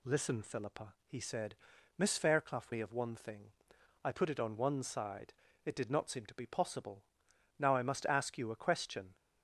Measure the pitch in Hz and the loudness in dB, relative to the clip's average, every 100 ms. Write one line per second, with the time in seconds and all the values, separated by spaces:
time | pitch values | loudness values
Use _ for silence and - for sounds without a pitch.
0 | 127 139 - 117 104 113 104 - 107 _ | 0 0 2 -2 -4 -8 -8 -10 -14 _
1 | _ 120 - 120 107 - - - _ - | _ -8 -6 -4 -4 -8 -20 -20 _ 0
2 | 196 - 160 156 - 131 - 117 107 120 | 0 4 6 6 4 -6 -4 -4 -2 -2
3 | 120 110 - 104 104 _ _ - _ _ | -2 -4 -10 -12 -18 _ _ -20 _ _
4 | 139 - 160 139 113 107 135 143 127 - | -6 0 0 2 0 2 2 2 -2 -4
5 | 104 101 - _ _ _ - 147 117 143 | -4 -6 -12 _ _ _ -6 -2 0 0
6 | - 131 104 - 120 - 175 - 104 98 | 0 -8 -8 -10 -4 0 0 -2 -8 -12
7 | _ _ _ _ _ - 139 131 123 135 | _ _ _ _ _ 2 4 6 4 0
8 | - 139 - - 113 110 - 170 - 110 | 2 2 2 -4 -4 0 2 2 0 -8
9 | 92 - _ _ | -10 -18 _ _